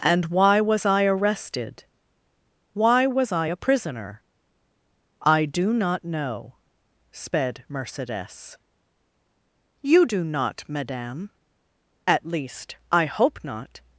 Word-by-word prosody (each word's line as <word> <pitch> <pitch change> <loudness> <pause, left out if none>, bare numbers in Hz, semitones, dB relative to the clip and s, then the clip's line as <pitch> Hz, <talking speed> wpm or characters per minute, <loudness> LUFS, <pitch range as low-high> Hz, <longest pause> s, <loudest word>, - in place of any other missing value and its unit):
"And 175 0 +4
why 195 +4 +5
was 215 0 +1
I 200 0 +4
arrested? 200 +1 -2 0.9
Why 235 +5 +4
was 260 -3 0
I 165 -2 0
a 170 +3 -3
prisoner?" 135 - -2 1.0
"I 155 +1 +5
do 175 +9 -1
not 180 -6 -1
know," 150 -10 -6 0.6
sped 125 -1 -4
Mercédès. 135 -2 -8 1.2
"You 335 +5 +7
do 195 -7 -2
not, 145 -5 -3
madame; 140 - -7 0.8
at - - +3
least, 150 -7 -7
I 170 -1 +5
hope 145 - 0
not. - - -10
175 Hz, 105 wpm, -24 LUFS, 145-210 Hz, 1.2 s, You